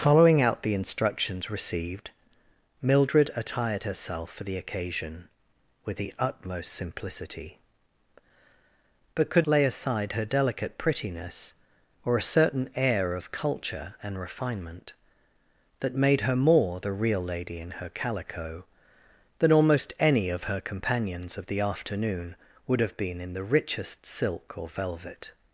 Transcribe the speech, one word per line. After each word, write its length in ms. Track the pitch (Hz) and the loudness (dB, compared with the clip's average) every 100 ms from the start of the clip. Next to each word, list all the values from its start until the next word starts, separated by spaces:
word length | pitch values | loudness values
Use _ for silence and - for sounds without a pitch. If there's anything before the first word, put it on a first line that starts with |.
| 147 | 8
Following 340 | 151 165 156 | 8 8 8
out 220 | 123 - | 4 2
the 100 | 107 | 0
instructions 760 | 98 95 - 107 - - 92 - | 0 0 0 0 0 -4 -4 -6
received, 580 | 104 - 87 85 95 - _ _ _ _ _ _ _ | -2 -2 -2 -4 -8 -12 _ _ _ _ _ _ _
Mildred 480 | 131 139 135 156 147 | 2 4 6 4 4
attired 480 | - - - 117 101 | 0 -4 -2 -2 -2
herself 480 | 107 95 - 82 82 | -4 -4 -4 -4 -8
for 100 | - | -8
the 140 | 98 92 | -6 -6
occasion 680 | - 98 90 - 78 80 87 _ _ _ _ _ | -4 -6 -4 -6 -8 -12 -16 _ _ _ _ _
with 120 | - 95 | -8 -6
the 140 | 202 - | -6 -2
utmost 560 | 131 - 92 90 - | -4 -4 -8 -6 -4
simplicity; 840 | - 87 - 95 - 82 - 76 - _ _ _ _ _ _ _ _ _ _ _ _ _ _ _ | -4 -4 -8 -8 -8 -8 -8 -10 -18 _ _ _ _ _ _ _ _ _ _ _ _ _ _ _
but 160 | - 151 | -2 4
could 160 | 175 156 | 4 4
lay 180 | 147 | 4
aside 480 | 135 - 135 113 104 | 4 2 0 0 -2
her 140 | 113 107 | -4 0
delicate 500 | 139 135 - 107 - | 0 0 -2 -8 -2
prettiness 800 | - 143 101 85 87 - - _ _ _ _ _ | -2 -2 -6 -8 -8 -8 -8 _ _ _ _ _
or 140 | - 120 | -2 2
a 100 | - | 4
certain 400 | 160 156 135 131 - | 4 4 2 -4 0
air 380 | 131 107 90 | 0 2 0
of 180 | 90 - | -2 -6
culture 640 | - 151 - - 80 80 - | -4 -4 -4 -6 -8 -10 -10
and 180 | 104 95 | -8 -6
refinement 720 | 90 - 127 107 85 85 - - _ _ _ _ _ _ _ _ | -8 -6 -4 -4 -8 -12 -16 -20 _ _ _ _ _ _ _ _
that 140 | 135 | -4
made 260 | 131 139 139 | 2 2 2
her 160 | 123 127 | 2 2
more 460 | 143 165 92 90 | 6 6 4 -2
the 120 | 104 | -4
real 300 | 98 113 98 | 0 2 2
lady 380 | 90 87 87 85 | 0 -4 -6 -10
in 100 | 85 | -10
her 200 | - 87 | -10 -10
calico, 760 | - 123 101 - - 80 82 - _ _ _ _ _ _ _ | -6 -4 -4 -6 -8 -8 -10 -14 _ _ _ _ _ _ _
than 140 | 160 | 6
almost 420 | 156 156 147 - - | 8 8 6 2 2
any 300 | 156 127 92 | 4 4 2
of 200 | 90 - | -2 -4
her 100 | 98 | -6
companions 800 | - 98 - 123 104 87 90 - | -4 -6 -2 0 -2 -4 -8 -8
of 80 | 87 | -4
the 140 | 101 | -2
afternoon 720 | 101 101 - 101 110 92 87 87 _ _ - | -2 -2 -6 -2 -2 -2 -6 -12 _ _ -2
would 140 | 127 | 0
have 180 | 110 - | 0 -2
been 220 | 95 87 | -6 -6
in 140 | 90 | -8
the 100 | 92 | -6
richest 600 | 101 147 - - - - | 0 0 0 -6 -4 -6
silk 540 | - - 113 85 _ - | -4 -2 -2 -2 _ -10
or 100 | 85 | -8
velvet. 640 | - 95 85 110 - - _ _ | -4 -4 -4 -10 -14 -18 _ _